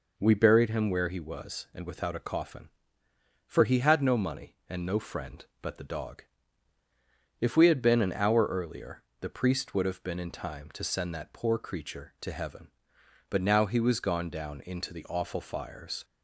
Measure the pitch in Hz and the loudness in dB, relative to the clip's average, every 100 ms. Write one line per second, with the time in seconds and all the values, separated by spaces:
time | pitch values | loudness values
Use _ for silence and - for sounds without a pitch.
0 | _ _ 104 107 107 113 117 110 107 90 | _ _ 2 6 8 8 4 0 0 0
1 | 87 90 78 80 - - - - 85 - | -2 -4 -8 -10 -8 -12 -12 -10 -10 -6
2 | 87 82 - 82 78 - 80 _ _ _ | -6 -6 -4 -6 -6 -12 -18 _ _ _
3 | _ _ _ _ _ - 107 127 139 156 | _ _ _ _ _ 4 4 6 6 4
4 | 135 120 90 67 - _ _ 90 87 104 | 4 2 0 -4 -12 _ _ -4 0 -2
5 | - 82 67 - - _ - - 71 78 | -2 -8 -8 -14 -18 _ -10 -8 -8 -6
6 | 64 - _ _ _ _ _ _ _ _ | -6 -12 _ _ _ _ _ _ _ _
7 | _ _ _ _ 117 - 170 143 117 120 | _ _ _ _ 2 6 6 6 4 4
8 | 95 - 104 117 107 95 82 78 58 - | 2 2 2 4 2 -2 -6 -10 -12 -14
9 | _ _ 92 - 127 131 - 101 95 90 | _ _ -10 0 2 2 0 0 0 -2
10 | 92 87 87 - 80 73 78 - 101 - | -6 -6 -6 -6 -8 -8 -12 -8 -4 -2
11 | 90 80 73 - 113 - - 85 73 - | -4 -6 -10 -4 -2 -2 -2 -8 -6 -12
12 | - _ - 80 80 - - _ _ _ | -14 _ -8 -6 -6 -8 -20 _ _ _
13 | _ _ _ 98 95 104 104 117 117 117 | _ _ _ 0 4 4 4 2 2 0
14 | 98 85 85 80 76 73 - 90 - 85 | 0 -2 -2 -6 -6 -8 -8 -8 -8 -10
15 | - 87 87 87 - 80 62 - 85 - | -4 -4 -2 -6 -6 -8 -8 -12 -10 -12
16 | - _ | -12 _